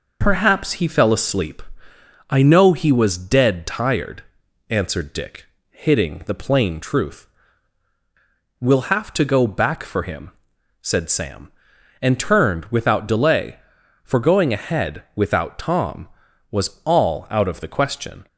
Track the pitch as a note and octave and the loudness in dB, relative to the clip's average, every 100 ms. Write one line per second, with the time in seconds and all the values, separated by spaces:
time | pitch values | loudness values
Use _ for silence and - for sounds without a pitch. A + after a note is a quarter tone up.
0 | _ _ G#3 F#3 G#3 G3 - - E3 - | _ _ 2 4 2 0 -4 -4 -2 2
1 | A2+ A2 - G2 D#2 - - - - - | 4 2 0 -4 -4 -8 -14 -14 -18 -20
2 | - _ - C3+ C#3 E3 G3 D#3 D#3 A#2+ | -20 _ -2 4 6 8 6 4 2 4
3 | A2 F2+ F#2 C3+ B2 F2+ E2 - B2 A2 | 2 0 0 2 2 0 -8 -4 -2 -2
4 | - - - _ _ _ _ A2 F2+ F#2 | -6 -14 -20 _ _ _ _ -4 -2 -6
5 | D2 - C#2 - - _ _ _ - C3+ | -6 -10 -10 -16 -20 _ _ _ 0 2
6 | E2+ D#2+ - G2+ - C3+ G2+ D#2+ - C#3 | 0 -6 -8 -8 -2 0 0 -4 -4 -4
7 | F2 - _ _ _ _ _ _ _ _ | -4 -10 _ _ _ _ _ _ _ _
8 | _ _ _ _ _ _ B2 C3+ - G3+ | _ _ _ _ _ _ 2 2 2 -4
9 | G#3+ - C#3 C3 A#2+ F#2 A#2 E3 - F#2 | -4 -2 0 2 0 0 -2 -2 -6 -6
10 | F2 D#2 D#2+ _ _ _ _ _ - F#2 | -6 -12 -16 _ _ _ _ _ -4 -4
11 | E2 - C#2+ G#1+ - _ _ _ _ _ | -2 -6 -6 -12 -20 _ _ _ _ _
12 | B2+ B2+ - G#3+ B2+ E2+ - A#2 A#2+ G#2+ | -2 0 2 4 4 0 -2 -2 0 0
13 | G#2+ A2 D3+ B2+ - - _ _ _ _ | 0 0 2 0 -4 -14 _ _ _ _
14 | _ B2+ B2 G3 D#3 - - D#3+ E2 D2 | _ 0 4 2 2 -2 -4 -4 -4 -6
15 | _ - G2+ F2+ - - - F3 F#2+ - | _ -4 0 0 -2 -8 -4 -2 -2 -8
16 | F2 _ _ _ _ G#2 - _ - E3+ | -16 _ _ _ _ -4 -4 _ 0 2
17 | G2 D2+ - G#2+ F#2 D#2+ D#2 - C#3 - | 2 -2 -4 -2 -2 -4 -8 -2 -2 -4
18 | - - - | -12 -16 -20